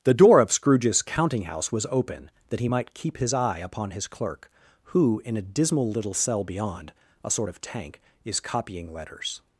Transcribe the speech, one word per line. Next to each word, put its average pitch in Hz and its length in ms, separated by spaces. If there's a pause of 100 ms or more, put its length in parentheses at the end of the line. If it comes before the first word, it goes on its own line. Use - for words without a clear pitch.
The 127 120
door 185 240
of 113 120
Scrooge's 123 520
counting 151 400
house 80 280
was 110 200
open 87 400 (180)
that 113 120
he 120 100
might 123 260
keep - 240
his 123 160
eye 120 240
upon 92 340
his 98 160
clerk, - 440 (320)
who 127 420
in 117 100
a 107 60
dismal 131 480
little 104 240
cell 107 300
beyond, 90 500 (300)
a - 80
sort 107 180
of - 140
tank, 80 400 (200)
is - 200
copying 87 500
letters. - 480 (200)